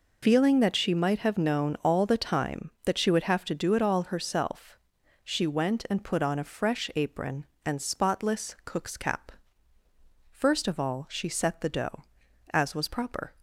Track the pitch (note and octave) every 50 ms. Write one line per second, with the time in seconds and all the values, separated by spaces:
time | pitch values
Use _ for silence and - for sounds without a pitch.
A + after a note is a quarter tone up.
0 | _ _ _ _ - A3 A3+ B3+ C4+ C#4 C#4 C4+ A#3 F#3 - - - F#3 F3 E3+
1 | F3 F#3 G#3 G#3 - A3 G#3 - E3 D#3 D3 D3 D3 D3 D3 - - D#3+ E3 F3+
2 | G3+ G3+ A#3 A3+ - - - C#3+ B2+ - - - - - _ _ - - F3+ -
3 | - G3+ E3+ E3 - - F#3 F#3 - - D#3 D3 - E3+ G#3+ A3+ A3+ G#3 F#3+ F3+
4 | F3 - F#3 E3+ - - - E3+ C3 - - - - - - _ _ _ _ _
5 | _ _ _ _ _ - - - F#3 D#3 C#3+ D#3 D#3+ F#3 A3+ A3+ - - G3+ G3
6 | - - F#3+ E3 D3+ C#3+ C#3+ D3 C#3+ - - - G#3 G#3+ A#3+ - - - - D#3
7 | D3 C#3 _ - C#3+ C#3 C3+ C#3 D3 _ _ _ _ D#3 D3 C#3+ - - - _
8 | G3 F#3+ F#3+ - - G#3+ A3 G#3+ - - - - _ - - E3+ - - - -
9 | - - - - - - - - - _ _ _ _ _ _ _ _ _ _ _
10 | - - _ _ _ - - - - C#4 D4+ D4 - G3+ D#3+ - C#3 C3+ B2+ C3
11 | D3+ - - - - E3+ - - - E3 - - - D#3 - C#3 A#2+ - - -
12 | - _ _ _ _ _ _ _ _ - - D#3+ C#3+ C#3 - D3+ D3+ - - -
13 | B3 A#3+ - - - - _ _